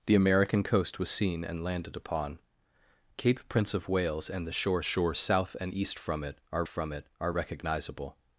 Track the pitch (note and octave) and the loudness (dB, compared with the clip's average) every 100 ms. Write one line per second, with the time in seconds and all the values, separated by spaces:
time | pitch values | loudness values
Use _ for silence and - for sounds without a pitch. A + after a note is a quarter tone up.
0 | - G#2 F#2+ F#2+ G2 G#2 F#2+ G#2 F2 - | 6 6 6 6 4 2 2 2 0 -2
1 | F#2 - G2 E2+ E2+ E2+ F2 F2+ E2 - | 0 2 2 -2 -6 -4 -2 -4 -4 -10
2 | - D#2+ D2 C#2 _ _ _ _ _ _ | -4 -4 -4 -8 _ _ _ _ _ _
3 | _ - A#2+ A#2+ - A#2+ G#2 F#2+ - F#2 | _ 0 0 0 0 0 2 -2 0 0
4 | F2 D#2 - F#2 E2 - G2+ F2+ - - | 0 -2 -4 -4 -4 -2 0 0 0 2
5 | E2+ D#2+ - F#2+ F#2 - F#2 F#2+ F#2+ - | 2 2 2 2 0 -6 -4 0 -2 -2
6 | - D#2 C#2+ C#2 _ E2 E2+ - D#2 D2 | -4 -4 -4 -10 _ -4 -2 -4 -4 -6
7 | - _ E2+ E2+ D#2+ D2+ D#2+ D#2 - D2 | -10 _ -2 -2 -4 -6 -2 -2 -2 -6
8 | C#2 - _ | -10 -12 _